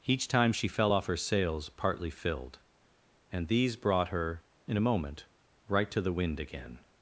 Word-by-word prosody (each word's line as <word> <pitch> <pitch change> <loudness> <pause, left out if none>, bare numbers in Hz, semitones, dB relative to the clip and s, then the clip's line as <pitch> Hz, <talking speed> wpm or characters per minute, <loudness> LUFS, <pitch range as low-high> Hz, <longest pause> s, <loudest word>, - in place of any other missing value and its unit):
Each 130 0 +2
time 120 -3 +5
she 110 - 0
fell 105 +2 +3
off 100 0 +2
her 90 - +1
sails 85 -4 0
partly - - -2
filled, 65 0 -5 0.7
and 85 -3 -4
these 120 0 +3
brought 95 -6 +2
her, 85 -1 -3 0.2
in - - -2
a - - +2
moment, 85 -11 0 0.4
right 100 +1 +2
to 110 - 0
the 95 -2 0
wind 85 -4 -2
again. - - -10
95 Hz, 180 wpm, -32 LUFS, 85-110 Hz, 0.7 s, time